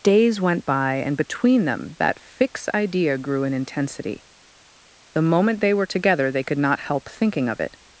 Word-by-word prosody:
Days 215 Hz, +1 st, +5 dB
went 175 Hz, -1 st, +1 dB
by, 135 Hz, -1 st, +1 dB
and 140 Hz, +1 st, -2 dB
between 245 Hz, -, +2 dB
them -, -, -4 dB
that -, -, +1 dB
fix 255 Hz, +1 st, -3 dB
idea 185 Hz, -9 st, +1 dB
grew 135 Hz, +1 st, -3 dB
in 135 Hz, 0 st, -1 dB
intensity. 135 Hz, +1 st, -5 dB, 0.9 s
The 155 Hz, -, +1 dB
moment 180 Hz, +7 st, +3 dB
they 205 Hz, -1 st, +4 dB
were 200 Hz, -1 st, +2 dB
together 185 Hz, -8 st, +2 dB
they 135 Hz, 0 st, -1 dB
could 150 Hz, +1 st, -3 dB
not 140 Hz, 0 st, +2 dB
help 140 Hz, -2 st, -4 dB
thinking 205 Hz, -, -1 dB
of 110 Hz, -3 st, -4 dB
it. -, -, -5 dB
160 Hz, 180 wpm, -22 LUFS, 135-205 Hz, 0.9 s, Days